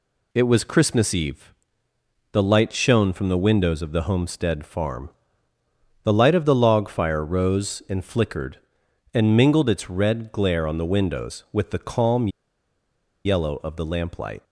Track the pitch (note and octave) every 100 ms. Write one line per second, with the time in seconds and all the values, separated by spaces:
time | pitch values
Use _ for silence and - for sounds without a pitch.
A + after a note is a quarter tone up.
0 | _ _ _ A#2+ B2 A#2 - E3+ D3 B2+
1 | G#2+ F#2 D2 C2+ - _ _ _ _ _
2 | _ _ _ G#2+ G2 G#2+ A2+ - - A#2
3 | G2 F2+ F#2+ F2+ G2 G#2+ F2 D#2+ E2 D#2+
4 | E2 F#2 F2 - F2 D#2 D2 - D#2 B1
5 | C#2+ _ _ _ _ _ _ _ _ _
6 | - G#2 B2+ F3 D3+ C3 A#2 A2 G2 -
7 | E2 D#2 D#2 F2+ F#2 G2 G2+ - - F#2+
8 | - A#2 G#2+ D#2+ C2+ - _ _ _ _
9 | _ A#2 A2 A2 C#3 D#3 B2+ G2 - F2+
10 | G#2 A2+ A2 - G2 E2+ D#2+ D#2+ E2 G2+
11 | F#2+ C2+ A#1 - _ G#2+ - F#2+ - -
12 | A#2 B2 A2 - _ _ _ _ _ _
13 | _ _ G2 F#2+ D#2 C#2+ D#2+ D#2 D#2+ F2
14 | E2+ - G#1 G1+ _